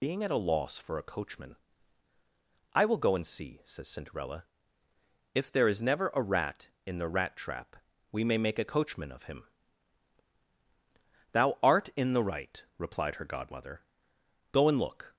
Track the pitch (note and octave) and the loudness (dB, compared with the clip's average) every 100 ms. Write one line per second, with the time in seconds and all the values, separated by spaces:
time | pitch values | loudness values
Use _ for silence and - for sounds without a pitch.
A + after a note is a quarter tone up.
0 | C3+ F#3 G3+ C3+ E2+ D#2 C2 - - D#2+ | -4 -4 -2 0 2 0 0 -10 -6 -6
1 | - - G#2 - C2+ C2+ _ _ _ _ | -6 -8 -8 -10 -14 -16 _ _ _ _
2 | _ _ _ _ _ _ _ - G#3+ G3+ | _ _ _ _ _ _ _ 2 4 4
3 | A2+ F#2+ E2 - C#2 - - - - - | 2 2 -2 -8 -10 -12 -14 -12 -8 -8
4 | D2 D#2+ C2+ E2 - _ _ _ _ _ | -8 -8 -8 -8 -12 _ _ _ _ _
5 | _ _ _ B2+ C#3 C3+ A2+ G2+ A#2 D3+ | _ _ _ -4 0 4 4 4 0 0
6 | F#3+ C#3 G2+ F#2 D2 - - _ - F2+ | 0 -2 0 0 0 -8 -20 _ -8 -4
7 | E2+ F#2 F2+ - - B1+ - - _ _ | 0 0 -2 -4 -8 -8 -10 -20 _ _
8 | _ G#2+ A2+ A2+ A2 G#2+ A2 - - - | _ -2 2 2 2 0 0 0 -2 -4
9 | D2 C2 - C2 - _ _ _ _ _ | -10 -10 -12 -14 -14 _ _ _ _ _
10 | _ _ _ _ _ _ _ _ _ _ | _ _ _ _ _ _ _ _ _ _
11 | _ _ _ A#2 C3+ - B2+ D3 - - | _ _ _ 2 2 6 6 6 2 -2
12 | C3 B2+ G2+ D2+ C2+ - - - E2+ - | 2 2 2 -2 -10 -16 -20 -8 -6 -2
13 | D2+ - D2+ C2+ C2 - C#2 D2 _ _ | -2 -4 -8 -6 -6 -10 -12 -14 _ _
14 | _ _ _ _ _ C3+ D3+ C#3 C#2+ - | _ _ _ _ _ 4 4 4 0 -4
15 | - | -20